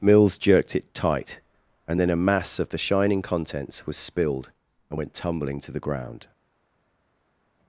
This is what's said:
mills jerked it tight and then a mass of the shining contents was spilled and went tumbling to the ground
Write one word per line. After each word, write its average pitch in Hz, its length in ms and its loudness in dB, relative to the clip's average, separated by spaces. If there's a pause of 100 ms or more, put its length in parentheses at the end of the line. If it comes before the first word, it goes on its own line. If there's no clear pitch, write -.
mills 104 360 8
jerked 92 360 4
it - 200 -6
tight - 460 -4 (460)
and 87 140 -2
then 90 120 2
a 85 40 0
mass 92 460 0
of - 80 -4
the 82 100 -8
shining 98 420 0
contents 80 640 -6
was 76 120 -6
spilled 71 540 -4 (380)
and 76 120 -8
went 76 180 -8
tumbling 73 460 -6
to 71 120 -16
the 71 60 -8
ground 64 480 -8 (1400)